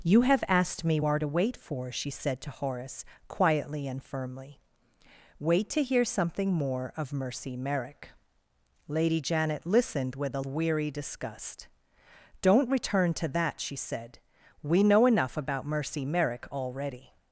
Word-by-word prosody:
"You 195 +7 +7
have 270 +2 +4
asked 180 -2 +2
me 160 -2 +2
are 150 0 +2
to 150 - -1
wait 180 +11 0
for," 125 -4 -7
she 145 - -3
said 135 -2 -3
to 145 - -9
Horace, 130 -2 -6 0.2
quietly 150 -6 +1
and 135 0 -6
firmly. 135 +1 -9 0.8
"Wait 170 +7 +2
to 305 - +2
hear 255 -2 +3
something 195 -2 0
more 130 -6 -2
of 150 -3 -5
Mercy 130 -1 -5
Merrick." 135 +1 -5 0.8
Lady 160 +1 +1
Janet 155 +1 -1
listened 145 - +1
with 140 -2 -4
a 135 - -1
weary 155 +1 -1
disgust. 145 0 -8 0.7
"Don't 235 +8 +6
return 195 -9 +2
to 160 -1 -3
that!" 165 +2 -1
she 140 - -4
said. 115 -2 -7 0.4
"We 170 +7 +3
know 210 +4 +8
enough 215 - +3
about 140 -2 -3
Mercy 150 -1 -3
Merrick 145 -5 -1
already." 135 -1 -6
150 Hz, 150 wpm, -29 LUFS, 135-175 Hz, 0.8 s, know